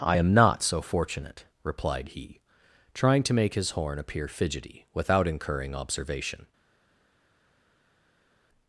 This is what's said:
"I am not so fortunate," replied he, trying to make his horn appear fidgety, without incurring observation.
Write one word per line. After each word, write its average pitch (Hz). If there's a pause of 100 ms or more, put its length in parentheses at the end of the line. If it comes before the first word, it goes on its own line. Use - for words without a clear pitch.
"I 87
am 87
not 113
so 80
fortunate," - (200)
replied 69
he, - (540)
trying 131
to -
make 110
his 95
horn 73
appear 73
fidgety, -
without 92
incurring 69
observation. 71 (2250)